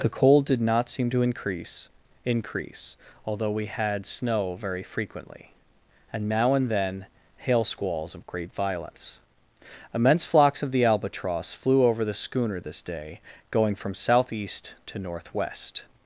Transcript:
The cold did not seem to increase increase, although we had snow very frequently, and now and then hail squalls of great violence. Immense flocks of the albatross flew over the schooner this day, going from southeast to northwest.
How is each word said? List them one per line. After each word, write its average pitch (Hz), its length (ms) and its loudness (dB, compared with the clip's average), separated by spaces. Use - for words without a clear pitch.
The 113 80 0
cold 139 380 6
did 127 140 2
not 113 280 2
seem 120 220 -2
to 123 100 2
increase 104 680 -4
increase, - 720 -4
although 107 280 -2
we 107 160 -2
had 104 360 -2
snow 104 560 -2
very 95 220 -4
frequently, - 720 -10
and 107 160 -4
now 113 280 4
and 131 140 2
then 95 360 0
hail 120 260 2
squalls 85 520 -4
of 82 100 -14
great 90 260 -6
violence. - 680 -6
Immense 127 300 4
flocks 143 400 6
of 135 80 -4
the 131 120 4
albatross 101 680 0
flew 131 320 4
over 113 180 2
the 104 120 -2
schooner 110 440 -2
this 82 220 -8
day, 80 380 -8
going 107 240 4
from 101 180 -6
southeast 117 800 0
to - 100 -10
northwest. - 840 -6